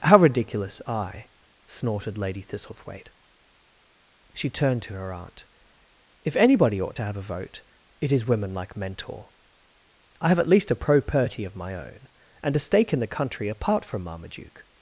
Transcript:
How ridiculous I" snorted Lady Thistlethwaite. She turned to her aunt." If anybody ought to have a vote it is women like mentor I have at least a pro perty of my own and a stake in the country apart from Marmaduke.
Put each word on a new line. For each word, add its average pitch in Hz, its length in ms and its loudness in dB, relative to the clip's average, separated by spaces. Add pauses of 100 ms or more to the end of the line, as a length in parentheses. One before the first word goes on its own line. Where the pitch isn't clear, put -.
How 180 140 10
ridiculous 120 720 4
I" 101 380 -6 (400)
snorted 104 520 -4
Lady 98 240 -4
Thistlethwaite. - 680 -12 (1300)
She - 140 -6
turned 127 360 0
to 104 100 -12
her 95 180 -8
aunt." 90 320 -14 (800)
If 151 160 -2
anybody 180 420 6
ought 92 160 -4
to 113 100 -4
have 104 140 -4
a 95 40 -8
vote 95 400 -10 (380)
it 139 120 0
is 123 160 2
women 104 260 0
like 92 220 -8
mentor 98 560 -10 (880)
I 165 80 0
have 175 100 4
at - 80 2
least 185 240 4
a 110 60 2
pro 147 260 4
perty 120 420 -2
of 95 120 -10
my 90 180 -8
own 82 340 -14 (360)
and 143 120 -2
a 147 40 2
stake 220 340 2
in 135 60 0
the 113 80 -2
country 120 400 -6
apart 202 360 -2
from 92 200 -8
Marmaduke. 85 640 -14 (140)